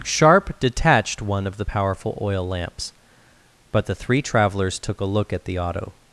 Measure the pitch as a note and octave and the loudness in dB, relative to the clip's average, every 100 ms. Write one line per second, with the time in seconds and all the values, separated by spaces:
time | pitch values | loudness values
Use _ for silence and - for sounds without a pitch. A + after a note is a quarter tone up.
0 | - - D#3 F#3+ - - B2+ - E3 B2+ | -4 4 6 6 4 -2 -2 2 4 4
1 | - - G#2 G2 G2 G2 G2+ G#2 G2 F#2 | 4 -6 -2 -2 -2 -4 -4 0 0 -2
2 | A2 - G2+ G2 F2+ F2+ E2+ - - _ | -6 -4 -2 -2 -2 -4 -6 -8 -14 _
3 | _ _ _ _ _ _ _ A2 - G2 | _ _ _ _ _ _ _ -2 -2 -6
4 | - C3 - A#2 G#2 G2 F#2+ - - G2+ | 0 -2 2 2 2 2 -2 -2 -6 -4
5 | G2 G#2 G2+ F#2 - F2+ F2 E2+ - - | -2 0 -2 -6 -4 -4 -4 -6 -8 -16
6 | _ | _